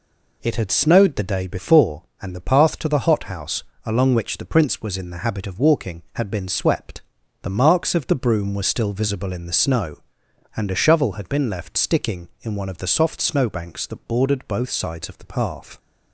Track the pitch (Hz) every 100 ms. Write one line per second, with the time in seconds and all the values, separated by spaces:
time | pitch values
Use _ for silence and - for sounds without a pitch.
0 | _ _ _ _ 120 117 107 - 151 180
1 | 196 135 92 95 92 92 - 165 98 76
2 | _ _ 95 90 - 135 151 - 151 143
3 | - 156 - 87 76 - - _ - 113
4 | 131 120 - - 98 160 143 - 107 92
5 | 90 87 120 98 98 90 147 147 92 85
6 | - - 104 104 92 - 165 98 - -
7 | _ _ _ _ 95 101 139 175 - 170
8 | - 147 120 110 101 101 98 - 104 98
9 | 104 98 95 90 85 - - 127 82 76
10 | _ _ _ _ _ - 104 92 - 160
11 | 123 90 95 143 131 90 - - - 160
12 | - 90 85 _ 117 101 98 92 110 -
13 | 160 - - 143 120 90 85 - - 104
14 | - 117 131 139 - 104 123 - 87 82
15 | - - - 123 104 76 - - _ _
16 | _